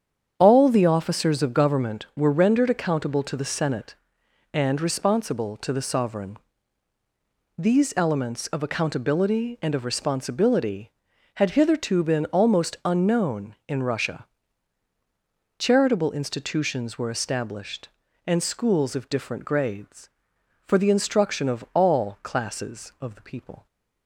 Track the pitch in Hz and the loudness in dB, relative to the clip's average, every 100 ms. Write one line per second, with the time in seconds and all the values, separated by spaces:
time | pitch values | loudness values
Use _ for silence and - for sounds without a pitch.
0 | _ _ _ _ 190 247 277 226 175 160 | _ _ _ _ 8 8 8 6 6 4
1 | - 170 165 143 139 120 147 143 120 107 | 0 -2 0 0 0 2 2 2 -2 -6
2 | - - 147 143 190 226 247 240 - 160 | -12 0 2 4 4 4 2 0 -2 -2
3 | 147 139 139 131 139 - 147 113 - - | 0 -2 -4 -6 -6 -2 -2 -2 -8 -20
4 | _ _ _ _ _ 156 135 143 165 - | _ _ _ _ _ -2 0 0 -2 0
5 | 202 226 - 120 107 107 - 131 - 135 | 0 0 -2 -6 -6 -6 -6 -6 -2 -2
6 | 120 110 98 107 _ _ _ _ _ _ | -2 -6 -10 -14 _ _ _ _ _ _
7 | _ _ _ _ _ - 185 254 285 - | _ _ _ _ _ -4 2 2 2 0
8 | 165 143 123 117 - - 143 - 156 143 | 0 0 -2 -6 -8 -6 -4 -2 -2 -2
9 | 123 156 196 220 233 240 160 143 123 - | -2 0 0 0 -4 -6 -4 -2 -4 -4
10 | 151 135 - 123 226 220 113 98 113 _ | -4 -4 -6 0 0 2 -2 -8 -14 _
11 | _ _ _ - 196 262 311 311 - 185 | _ _ _ -2 0 2 2 2 0 0
12 | 160 160 151 175 233 185 165 - 175 180 | 2 0 0 2 4 4 0 -4 -2 2
13 | 185 240 175 107 101 - - 139 127 110 | 2 2 0 -4 -10 -18 -6 -2 -2 -2
14 | - 87 - _ _ _ _ _ _ _ | -4 -8 -20 _ _ _ _ _ _ _
15 | _ _ _ _ _ _ - 254 269 208 | _ _ _ _ _ _ 2 4 4 2
16 | 160 147 139 143 - 160 147 127 117 - | 0 -2 -6 -8 -4 -4 -2 -4 -8 -6
17 | 120 113 - 131 113 107 101 - - _ | -6 -6 -4 -4 -4 -8 -10 -16 -16 _
18 | _ _ - 175 - - 240 175 131 135 | _ _ -2 -2 -2 -2 0 2 0 -4
19 | - 135 - 113 - 147 131 101 104 - | -4 -6 -4 -10 -2 -2 -2 -6 -16 -20
20 | - _ _ _ _ _ - 196 202 202 | -20 _ _ _ _ _ 0 2 4 2
21 | - 214 202 - 135 117 - 170 185 143 | 2 0 0 -2 -2 -4 -2 2 2 2
22 | 101 95 - 131 107 - - 117 - _ | -2 -8 -6 -6 -6 -8 -10 -12 -18 _
23 | 127 104 - 127 - - _ _ _ _ | -12 -12 -14 -14 -14 -20 _ _ _ _